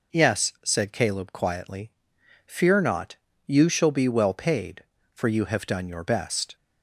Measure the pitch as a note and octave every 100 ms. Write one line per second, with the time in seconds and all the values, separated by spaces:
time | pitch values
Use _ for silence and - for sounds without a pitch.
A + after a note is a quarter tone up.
0 | _ E3 D3 G#2 - _ - - G#2 -
1 | A#2 G2 F#2 - F#2+ F2 F#2 G2 A2 _
2 | _ _ _ _ _ - F3+ G3+ D3 E2+
3 | F2 - _ _ - C#3 E3 - D#3+ C#3
4 | B2+ A#2 G2+ F#2 - C#3 F2+ F#2+ _ _
5 | _ - A#2+ A2 G2+ A2 - G2 F2+ E2+
6 | E2+ A2+ D#2+ - - - _ _